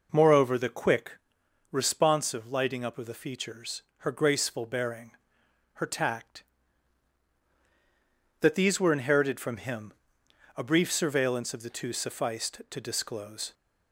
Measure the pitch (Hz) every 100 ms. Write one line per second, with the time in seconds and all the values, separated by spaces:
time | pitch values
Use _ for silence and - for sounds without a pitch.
0 | _ 151 156 147 127 127 120 - - 123
1 | - - _ _ _ _ _ 139 127 -
2 | 160 151 - 120 113 131 131 127 120 123
3 | 117 113 143 127 - 113 117 - _ _
4 | 151 123 151 139 - - 113 127 123 113
5 | 117 _ _ _ _ _ _ - 160 -
6 | 147 113 - - _ _ _ _ _ _
7 | _ _ _ _ _ _ _ _ _ _
8 | _ _ _ _ 156 156 190 185 180 147
9 | 123 143 139 127 135 110 131 113 104 _
10 | _ _ _ _ _ - 120 165 175 -
11 | 160 139 131 123 135 120 117 - 127 113
12 | 127 - 127 113 - - - 143 117 110
13 | - 110 104 110 - _ _ _ _